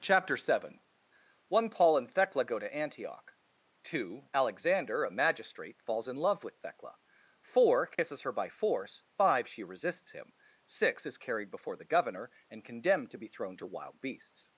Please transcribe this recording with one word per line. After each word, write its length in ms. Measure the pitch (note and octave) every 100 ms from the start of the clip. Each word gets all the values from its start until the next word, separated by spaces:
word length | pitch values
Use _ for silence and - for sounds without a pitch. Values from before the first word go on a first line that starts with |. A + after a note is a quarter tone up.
CHAPTER 340 | - F#3+ F#3
seven. 440 | C3 - A2+ D#2+ - _ _ _ _ _ _ _
One 220 | G3+ A3+
Paul 260 | - E3+
and 160 | D3+ A#2+
Thecla 320 | F#3 F#3+ C#3
go 140 | A#2+ A2
to 180 | G#2
Antioch. 580 | D3 D3+ - F#2 A#1 - _ _ _ _ _
Two 400 | - D#3 F#2 A#2 C#3
Alexander, 720 | C#3 B2 F2+ E3 F#3+ C#3+ C3+
a 80 | A#2+
magistrate, 680 | G2+ D#3 D#3 A2 - E2+ -
falls 280 | - A2+ B2
in 80 |
love 280 | B2+ F3+ G3
with 120 | A#2
Thecla: 400 | _ - - - - _ _ _ _
four 440 | - B3 A3+ B2
kisses 360 | E3 - D#3+ C#3
her 100 | C#3
by 180 | G#2+ F2+
force: 540 | - G#3+ G2+ G2 - _ -
five 320 | G3 C3 A2+
she 160 | -
resists 480 | F2+ F#2 F3 F3 -
him: 180 | D2 - _ _ _
six 400 | - - F#3+ -
is 120 | C#3+ -
carried 340 | - A2 G2+
before 240 | G#2+ -
the 160 | F#2 E2+
governor, 400 | E3 B2+ F#2 A#2+ _ _
and 140 | A2
condemned 480 | - A#2 E3 F#3 A#2+
to 80 | A2
be 80 | G#2+
thrown 300 | - G2 F#2
to 100 | F#2
wild 320 | E2+ C#2+ -
beasts. 480 | C3+ - - - -